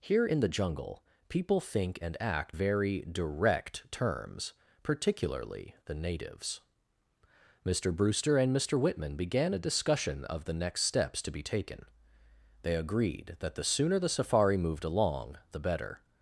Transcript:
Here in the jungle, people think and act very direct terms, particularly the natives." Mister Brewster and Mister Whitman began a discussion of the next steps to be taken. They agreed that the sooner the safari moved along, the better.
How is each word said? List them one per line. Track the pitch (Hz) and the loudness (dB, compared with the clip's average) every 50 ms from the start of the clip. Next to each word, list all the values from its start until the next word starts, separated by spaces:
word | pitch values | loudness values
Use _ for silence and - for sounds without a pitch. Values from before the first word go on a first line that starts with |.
| - | 0
Here | - 196 226 240 | 2 2 4 4
in | 220 165 151 | 4 4 4
the | 117 | 2
jungle, | 90 - - 98 90 78 69 - - - - _ _ _ _ _ | 2 2 0 0 0 0 -4 -6 -8 -10 -12 _ _ _ _ _
people | _ - 175 180 - 202 185 | _ -4 -4 2 2 2 0
think | - - - - 117 92 90 - | 0 0 0 0 0 0 -2 -4
and | 85 85 80 - | -6 -6 -6 -4
act | 113 113 87 76 - - | -2 -2 0 -2 -2 -4
very | - 76 98 98 101 101 101 101 98 90 - 82 | -2 0 0 2 2 2 2 2 0 -2 -4 -6
direct | 82 - 85 76 73 73 101 113 87 - - - - - - - | -4 -2 -2 -2 0 4 4 4 4 4 -2 -8 -14 -14 -14 -14
terms, | - - 127 110 73 60 50 50 50 - - - - _ _ _ _ _ | -6 -2 -2 -2 -2 -4 -8 -10 -10 -10 -10 -10 -12 _ _ _ _ _
particularly | _ - 151 147 - 208 202 - - 82 67 64 58 52 50 50 50 - - _ _ | _ -2 -2 2 2 0 2 2 -2 -2 -2 -4 -6 -6 -8 -10 -10 -14 -18 _ _
the | - 80 | -8 -6
natives." | 76 80 90 85 80 - - - - - - - - _ _ _ _ _ _ _ _ _ _ _ _ _ _ _ _ - - _ _ _ | -4 -2 -2 -2 -2 -6 -10 -10 -10 -8 -10 -10 -10 _ _ _ _ _ _ _ _ _ _ _ _ _ _ _ _ -20 -20 _ _ _
Mister | 92 90 - - 95 | 0 0 2 2 0
Brewster | 85 85 101 104 107 - - 151 147 | 2 4 4 4 4 2 2 4 4
and | 135 131 131 | 6 6 4
Mister | 131 139 - - 151 | 4 2 2 2 2
Whitman | 143 143 180 - - 160 - - | 2 2 2 0 0 -6 -6 -2
began | - 90 87 - 127 151 185 196 | -4 -2 0 2 2 2 2 0
a | 180 170 165 | -2 -2 -2
discussion | - - - - 151 - - - 71 69 - | -2 0 2 2 2 2 0 -4 -4 -4 -6
of | - 78 80 76 | -6 -6 -6 -4
the | - | -4
next | 82 82 87 87 - - | -2 -2 -2 -2 -2 -2
steps | - - - 131 82 69 - - | -2 2 2 2 0 2 -2 -6
to | - 80 | -6 -6
be | 73 73 | -6 -6
taken. | - - - 107 - - - - - - - - - - - - - - - - - - _ - | -6 -2 -4 -4 -4 -4 -10 -14 -14 -20 -20 -20 -20 -20 -20 -20 -20 -20 -20 -20 -20 -20 _ -6
They | - 85 85 | -2 -2 0
agreed | 82 80 80 98 117 117 90 - - - - 87 - | 0 0 0 0 0 0 0 -2 -4 -10 -14 -12 -8
that | - 78 - | -8 -6 -6
the | - - | -4 -2
sooner | - - - 143 165 190 196 | -2 0 2 2 2 2 0
the | 175 - | 0 0
safari | - - 123 - - 110 104 98 98 95 | 0 -2 0 4 6 6 6 6 6 4
moved | 87 82 78 73 - | 2 0 0 -2 -2
along, | 80 82 101 110 85 71 65 55 62 - - _ _ | -2 2 2 2 2 0 -2 -6 -10 -12 -18 _ _
the | - 80 | -12 -4
better. | 73 90 85 73 57 50 - - _ _ _ _ | -2 -2 -2 -2 -4 -8 -10 -14 _ _ _ _